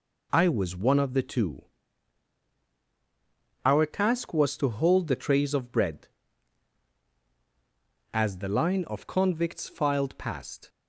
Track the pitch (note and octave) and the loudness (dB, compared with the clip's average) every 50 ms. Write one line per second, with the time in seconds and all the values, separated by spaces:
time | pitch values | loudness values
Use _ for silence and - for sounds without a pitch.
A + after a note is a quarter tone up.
0 | _ _ _ _ _ _ - D3+ F#3 F3+ C#3+ G#2+ F#2+ F2 F#2 F2+ G2 B2 C#3 C#3+ | _ _ _ _ _ _ 2 4 4 4 4 2 0 -2 -2 0 2 4 4 4
1 | C#3+ C3 B2+ C3 B2+ - - B2 G#2+ E2+ C2+ - - _ _ _ _ _ _ _ | 2 2 0 -2 -2 0 0 0 0 0 -2 -8 -16 _ _ _ _ _ _ _
2 | _ _ _ _ _ _ _ _ _ _ _ _ _ _ _ _ _ _ _ _ | _ _ _ _ _ _ _ _ _ _ _ _ _ _ _ _ _ _ _ _
3 | _ _ _ _ _ _ _ _ _ _ _ _ _ C3 C#3+ D3+ D#3 D3 - - | _ _ _ _ _ _ _ _ _ _ _ _ _ 2 4 4 2 0 -2 -2
4 | G3+ G#3+ - A#3 - - - D#3 D3 C3+ - - D3 B2+ A2 G#2+ D3 E3+ F#3 F#3 | 0 0 0 -2 -4 -4 0 0 0 0 0 -2 -2 -2 -2 0 2 2 2 2
5 | F3 D3 C3 - - - C#3 C#3 C#3+ C#3 C#3+ C#3 B2 A#2 - A#2 G2+ E2+ D2+ - | 2 0 -2 -2 0 0 2 2 2 0 -2 -4 -4 -2 0 0 0 0 -2 -10
6 | - _ _ _ _ _ _ _ _ _ _ _ _ _ _ _ _ _ _ _ | -18 _ _ _ _ _ _ _ _ _ _ _ _ _ _ _ _ _ _ _
7 | _ _ _ _ _ _ _ _ _ _ _ _ _ _ _ _ _ _ _ _ | _ _ _ _ _ _ _ _ _ _ _ _ _ _ _ _ _ _ _ _
8 | _ _ - A2+ A2 G#2 F#2+ F2+ G2 F#2+ G2+ A#2 D3 F3 F#3+ F#3+ F3 - G#2+ - | _ _ 0 0 0 0 -2 -4 -4 -2 0 0 0 0 0 -2 -4 -4 -8 -10
9 | - - - F3+ F#3+ F#3+ F3 D#3 E3+ E3 - - - - - - D3+ C#3+ C#3+ C#3+ | -10 -4 -2 0 0 0 0 -2 -4 -4 -4 -10 -14 -16 -6 -2 -2 0 0 0
10 | C#3 C3+ - - - A#2+ F2 C#2+ - - - - - - _ _ _ | -2 -4 -6 -8 -8 -8 -8 -8 -10 -14 -18 -18 -20 -20 _ _ _